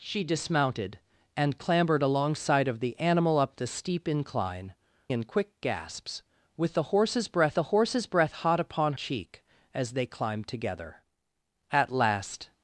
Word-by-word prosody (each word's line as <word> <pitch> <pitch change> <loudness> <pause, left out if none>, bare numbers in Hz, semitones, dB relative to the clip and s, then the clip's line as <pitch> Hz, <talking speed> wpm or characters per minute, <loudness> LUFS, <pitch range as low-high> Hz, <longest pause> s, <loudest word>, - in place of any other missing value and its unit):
She 205 -2 -3
dismounted 145 - 0 0.4
and 145 -2 +1
clambered 170 -4 +3
alongside 140 0 +2
of 120 -4 -2
the 120 -1 -3
animal 165 -1 +3
up 135 -1 +1
the 125 - -4
steep 175 +8 -4
incline, 95 - -3 0.4
in 115 -2 -1
quick 205 - -2
gasps, - - -5 0.4
with 165 0 -1
the 165 0 -1
horse's 220 +2 +2
breath 160 -4 +3
the 170 -3 0
horse's 225 +2 +3
breath 165 -4 +3
hot 170 0 +1
upon 155 -3 0
cheek 130 - -7 0.3
as 130 -3 -3
they 130 -1 -2
climbed 110 -2 -5
together. 90 -9 -7 0.7
At 140 -4 +4
last! 110 -6 0
145 Hz, 145 wpm, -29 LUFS, 125-170 Hz, 0.7 s, At